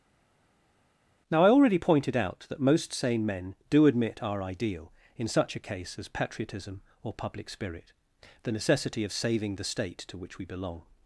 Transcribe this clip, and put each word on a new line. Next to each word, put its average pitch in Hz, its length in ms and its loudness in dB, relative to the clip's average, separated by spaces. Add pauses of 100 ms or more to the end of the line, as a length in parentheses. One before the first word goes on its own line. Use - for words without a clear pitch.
(1300)
Now 165 140 6
I 202 40 10
already 247 300 8
pointed 147 400 2
out 101 340 -2
that - 100 -8
most 147 320 2
sane 117 320 0
men 92 300 -4 (160)
do 151 160 8
admit 117 360 2
our 101 200 -4
ideal 92 500 -6 (240)
in 113 120 -4
such - 280 -2
a - 40 -8
case 92 380 -10
as 98 100 -12
patriotism 104 760 -8 (220)
or 110 100 -8
public 101 340 -10
spirit; 90 440 -12 (520)
the 123 80 -4
necessity 110 520 0
of 98 80 -6
saving 107 440 -2
the 101 80 -10
state 92 340 -6 (100)
to 95 100 -14
which 90 200 -14
we 92 80 -10
belong. 87 360 -8 (240)